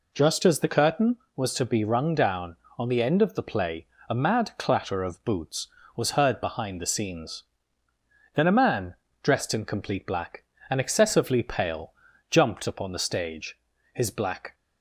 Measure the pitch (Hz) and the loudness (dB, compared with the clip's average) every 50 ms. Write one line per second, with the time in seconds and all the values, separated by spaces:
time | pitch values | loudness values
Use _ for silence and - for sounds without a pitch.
0 | _ _ _ - 139 156 - - - 190 151 - - 160 - - 147 160 160 - | _ _ _ 2 2 2 2 6 4 4 4 4 0 0 2 4 4 4 4 2
1 | 220 233 247 _ _ _ _ - 131 123 - - 131 107 123 110 107 104 117 120 | 2 2 2 _ _ _ _ -4 -4 -2 0 -2 -2 0 2 0 2 2 0 0
2 | 143 165 165 147 127 101 92 90 87 87 85 _ _ - - - 120 123 127 120 | 2 0 2 2 2 2 2 -2 -8 -10 -12 _ _ -18 -8 -6 -2 0 0 2
3 | 113 127 165 202 220 175 - - - - - 107 92 82 82 82 - _ _ _ | 2 2 4 2 2 2 0 -6 -6 -2 -2 -2 -2 -2 -4 -8 -10 _ _ _
4 | - - 117 120 139 170 220 247 220 - - - - - 131 104 - - 101 95 | -6 -4 -2 0 2 2 2 0 0 -2 -6 -6 0 0 0 0 0 -4 -4 -4
5 | 92 92 85 _ _ 123 107 87 78 _ - - - _ _ - - - _ - | -4 -4 -6 _ _ -2 -2 -2 -2 _ -10 -10 -10 _ _ -20 -20 -12 _ -4
6 | 113 - - 147 143 135 113 - - 98 - - 113 101 92 87 85 - - - | -4 -2 0 2 2 2 0 -2 -6 -6 -6 -6 -6 -6 -6 -6 -4 -4 -4 -4
7 | 104 95 87 82 80 78 - - _ _ _ _ _ _ _ _ _ _ _ _ | -4 -6 -6 -10 -10 -12 -14 -14 _ _ _ _ _ _ _ _ _ _ _ _
8 | _ _ _ _ _ _ _ - 151 175 196 247 269 220 135 104 92 87 - _ | _ _ _ _ _ _ _ 2 4 4 4 4 4 4 2 -2 -4 -8 -12 _
9 | _ _ _ _ - - 139 135 - - - 113 104 - - 101 - - 101 92 | _ _ _ _ 2 2 2 2 0 -4 -4 -6 -4 -4 -6 -6 -4 -4 -6 -4
10 | _ - 95 85 82 - - - _ _ _ _ - - 131 135 127 - - - | _ -4 -4 -4 -4 -8 -14 -20 _ _ _ _ -6 -2 -2 -2 -2 0 4 4
11 | 214 - - 165 135 - 131 120 110 - - - 98 85 80 78 82 - _ _ | 4 6 4 2 2 4 0 0 0 0 -4 -2 -2 -2 -4 -6 -10 -14 _ _
12 | _ - _ _ _ _ - 165 151 120 95 - - 104 - - 98 95 90 85 | _ -20 _ _ _ _ 4 4 4 4 0 -4 -6 -8 -6 -6 -8 -6 -6 -6
13 | - - - 95 87 82 80 78 - - - _ _ _ _ _ _ _ _ - | -4 -4 -2 -4 -4 -4 -8 -10 -12 -14 -16 _ _ _ _ _ _ _ _ -4
14 | 123 98 - - 104 92 87 - - - _ _ _ _ _ _ | -4 -2 -2 -4 -4 -4 -4 -8 -12 -18 _ _ _ _ _ _